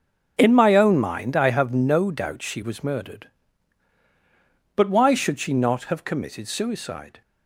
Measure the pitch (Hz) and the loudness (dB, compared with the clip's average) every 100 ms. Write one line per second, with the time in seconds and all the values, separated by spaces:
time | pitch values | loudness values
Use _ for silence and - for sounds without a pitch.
0 | _ _ _ - 220 247 220 196 214 170 | _ _ _ 2 4 6 6 6 4 4
1 | 98 85 101 151 135 123 127 127 131 156 | 0 -4 -4 0 2 2 0 0 2 0
2 | 202 151 82 78 - 117 107 107 139 135 | 0 -4 -8 -8 -10 -8 -10 -8 -6 -8
3 | 95 95 - _ _ _ _ _ _ _ | -10 -18 -20 _ _ _ _ _ _ _
4 | _ _ _ _ _ _ _ - 196 196 | _ _ _ _ _ _ _ 0 2 4
5 | 269 262 - 143 - 135 123 127 - 165 | 4 2 -2 -4 -2 0 0 -2 -4 -8
6 | - 156 78 - 104 - 226 220 - 80 | -6 -6 -6 -12 -12 -8 -6 -8 -10 -14
7 | 73 - _ _ | -16 -20 _ _